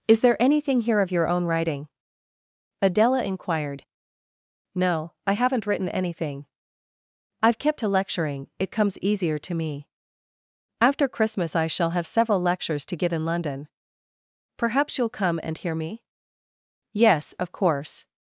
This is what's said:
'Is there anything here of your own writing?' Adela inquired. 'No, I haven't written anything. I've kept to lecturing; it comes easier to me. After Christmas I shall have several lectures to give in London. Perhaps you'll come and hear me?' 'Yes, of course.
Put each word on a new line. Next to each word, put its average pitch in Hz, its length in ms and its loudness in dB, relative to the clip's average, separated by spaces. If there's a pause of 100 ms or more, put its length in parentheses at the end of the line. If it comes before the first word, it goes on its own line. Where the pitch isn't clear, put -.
'Is 220 140 6
there 240 200 4
anything 269 400 2
here 214 180 2
of 185 120 0
your 170 160 2
own 175 180 0
writing?' 165 420 -2 (920)
Adela 214 420 2
inquired. 156 640 -4 (880)
'No, 175 400 0 (140)
I 196 60 2
haven't 240 360 0
written 190 220 -2
anything. 160 560 -4 (960)
I've 233 160 2
kept 302 200 0
to 220 80 -2
lecturing; 160 600 -2 (100)
it 190 120 -2
comes 208 280 0
easier 185 400 0
to - 160 -4
me. 151 320 -4 (920)
After 262 280 2
Christmas 190 480 -2
I 160 120 2
shall 165 240 0
have 175 140 -2
several 226 340 2
lectures 175 480 -2
to 160 100 -6
give 170 160 0
in 160 120 -2
London. 151 420 -4 (880)
Perhaps 247 420 0
you'll 240 120 0
come 170 320 -2
and 160 160 -6
hear 165 180 -4
me?' 160 280 -6 (920)
'Yes, 170 400 2
of - 180 -6
course. 147 560 -2 (140)